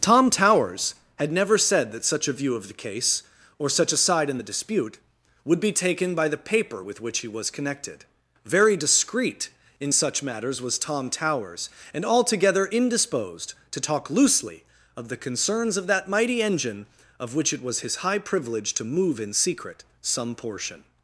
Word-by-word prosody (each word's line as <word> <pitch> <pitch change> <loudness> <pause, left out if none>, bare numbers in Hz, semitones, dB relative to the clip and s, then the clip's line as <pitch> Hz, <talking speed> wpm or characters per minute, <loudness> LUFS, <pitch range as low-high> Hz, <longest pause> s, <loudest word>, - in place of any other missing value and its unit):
Tom 245 +5 +7
Towers 200 +2 +4 0.2
had 145 +1 -2
never 200 +5 +3
said 190 - +4
that 115 +1 -11
such 150 -1 +1
a 145 - -1
view 135 -1 -3
of 115 - -9
the - - -15
case, - - 0 0.4
or 145 -1 -2
such 160 +3 +3
a - - -1
side 160 -4 +4
in 130 - -6
the 120 - -7
dispute, - - -4 0.5
would 170 - +2
be 210 +1 0
taken 180 0 0
by 160 -1 +1
the 150 - -3
paper 215 - -2
with 100 +2 -12
which 115 0 -3
he 120 - -10
was 110 -1 -4
connected. 140 -1 -8 0.4
Very 205 +4 +5
discreet 150 -4 +2 0.3
in 140 0 0
such 140 +1 +3
matters 125 0 -5
was 125 -1 -2
Tom 140 -4 -4
Towers, 145 - -3 0.2
and - - -5
altogether 200 -5 +3
indisposed 240 - -1 0.2
to - - -6
talk - - -3
loosely 260 - +3 0.3
of 120 -1 -12
the 125 - -7
concerns 200 - -1
of 200 -2 -4
that 190 -1 +1
mighty 230 +4 +1
engine 125 - -2 0.3
of 125 +2 -9
which 160 -1 +2
it 150 - -7
was 125 -2 -3
his - - -3
high 190 +3 -1
privilege 120 - -3
to - - -2
move 160 +2 -1
in 105 -1 -8
secret 175 - -1 0.2
some 120 - -2
portion. 110 -5 -9
155 Hz, 185 wpm, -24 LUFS, 125-200 Hz, 0.5 s, Tom